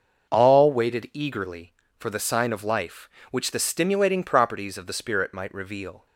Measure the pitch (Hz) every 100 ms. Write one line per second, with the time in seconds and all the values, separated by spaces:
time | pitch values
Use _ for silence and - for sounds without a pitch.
0 | _ _ _ 107 127 139 147 127 117 117
1 | 120 147 147 120 92 85 82 _ _ _
2 | 113 101 - 117 120 104 104 110 85 -
3 | - - - 123 - 117 - - 180 196
4 | 196 190 170 135 120 101 101 98 87 -
5 | - 101 92 95 95 98 95 101 92 90
6 | _